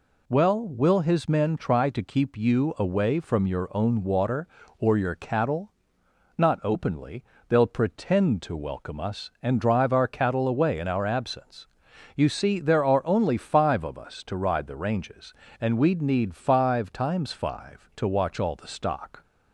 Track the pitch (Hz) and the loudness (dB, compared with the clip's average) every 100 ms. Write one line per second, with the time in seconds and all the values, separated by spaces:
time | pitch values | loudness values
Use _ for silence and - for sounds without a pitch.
0 | _ _ _ 123 175 214 233 117 151 196 | _ _ _ 2 2 0 -4 0 2 4
1 | 156 170 - 151 151 160 - 120 139 120 | 2 0 2 0 2 -2 0 2 2 -2
2 | 98 135 139 104 113 120 147 - 95 92 | -2 -2 -2 0 2 2 0 -2 -2 0
3 | 104 156 - 110 95 92 92 101 113 117 | 0 0 0 0 2 0 -2 0 0 0
4 | 92 95 101 131 180 - - _ 110 110 | 0 0 0 -2 -8 -20 -20 _ 2 2
5 | 92 82 - 113 117 156 208 _ _ _ | 0 -4 -4 -2 0 -4 -8 _ _ _
6 | _ _ _ - 165 117 98 107 120 78 | _ _ _ 0 2 2 -2 -2 -2 -6
7 | 64 110 _ _ _ 120 117 - 110 - | -10 -14 _ _ _ 4 4 2 -2 -2
8 | - 190 190 95 - 80 73 67 - 76 | -2 2 2 0 -4 -8 -8 -10 -10 -8
9 | 92 107 - _ 120 127 117 120 131 127 | -8 -8 -14 _ -2 2 4 2 2 2
10 | 127 - 123 131 131 123 160 82 90 92 | 0 0 -2 0 -2 0 0 0 -2 -2
11 | 101 123 110 - _ - - _ _ - | -2 -2 -4 -14 _ -20 -20 _ _ -20
12 | - - 147 - 202 196 147 160 139 135 | -14 0 0 2 -2 0 2 2 4 2
13 | 160 208 196 120 - 151 151 113 78 65 | 2 0 2 0 2 2 4 0 -2 -10
14 | - - - 95 95 82 69 69 98 110 | -16 -18 -8 -4 0 0 -4 -6 -4 -4
15 | - - - _ - - 113 113 156 185 | -6 -16 -20 _ -20 -6 -2 2 2 2
16 | 143 131 107 - - 131 131 120 101 - | 0 0 -2 -4 2 2 2 0 -4 -4
17 | 135 180 139 - 78 62 - - _ - | -4 -2 -6 -6 -6 -8 -16 -20 _ -4
18 | 107 98 92 - 90 71 - - 92 73 | -2 0 -2 -2 -4 -4 -14 -6 -6 -6
19 | - - _ _ _ | -10 -20 _ _ _